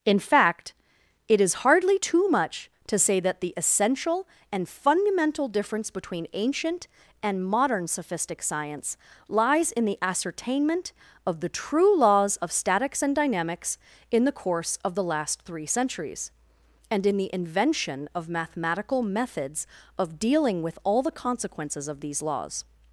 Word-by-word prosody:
In 205 Hz, -2 st, +5 dB
fact, 180 Hz, -, +4 dB, 0.5 s
it 220 Hz, -1 st, +6 dB
is 195 Hz, +3 st, +2 dB
hardly 370 Hz, +8 st, +6 dB
too 385 Hz, -1 st, +2 dB
much -, -, 0 dB, 0.2 s
to 210 Hz, -, 0 dB
say 195 Hz, 0 st, +6 dB
that 185 Hz, 0 st, -1 dB
the 180 Hz, -2 st, -4 dB
essential 270 Hz, -, +2 dB, 0.2 s
and 185 Hz, -4 st, -4 dB
fundamental 310 Hz, -2 st, +2 dB
difference 210 Hz, +1 st, -3 dB
between 180 Hz, -3 st, -8 dB
ancient 325 Hz, -, -2 dB, 0.3 s
and 195 Hz, -3 st, -2 dB
modern 220 Hz, -3 st, +1 dB
sophistic 170 Hz, -1 st, -4 dB
science 150 Hz, -2 st, -4 dB, 0.3 s
lies 280 Hz, +10 st, +3 dB
in 235 Hz, -1 st, 0 dB
the 200 Hz, -1 st, -2 dB
ascertainment 255 Hz, -, -1 dB, 0.3 s
of 175 Hz, -4 st, -2 dB
the 175 Hz, -, -3 dB
true 370 Hz, -, +3 dB
laws 200 Hz, -5 st, +5 dB
of 175 Hz, -1 st, -6 dB
statics 210 Hz, +10 st, +1 dB
and 280 Hz, -1 st, +1 dB
dynamics 175 Hz, -, -1 dB, 0.3 s
in 235 Hz, +1 st, +4 dB
the 285 Hz, -, +3 dB
course 170 Hz, -, -3 dB
of 195 Hz, -2 st, -3 dB
the 200 Hz, -, 0 dB
last 155 Hz, -4 st, -2 dB
three 160 Hz, -4 st, -11 dB
centuries; 250 Hz, -, -2 dB, 0.6 s
and 205 Hz, -3 st, -1 dB
in 200 Hz, 0 st, +3 dB
the 195 Hz, 0 st, -2 dB
invention 175 Hz, -, -1 dB
of 170 Hz, -1 st, -6 dB
mathematical 170 Hz, +9 st, -2 dB
methods 195 Hz, -, -4 dB, 0.3 s
of 165 Hz, -4 st, -3 dB
dealing 230 Hz, -, +2 dB
with 165 Hz, 0 st, -6 dB
all 215 Hz, +7 st, +3 dB
the 325 Hz, -, -1 dB
consequences 185 Hz, -, -5 dB
of 150 Hz, -2 st, -8 dB
these 145 Hz, 0 st, -5 dB
laws. 155 Hz, -1 st, -4 dB
200 Hz, 150 wpm, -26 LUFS, 170-270 Hz, 0.6 s, it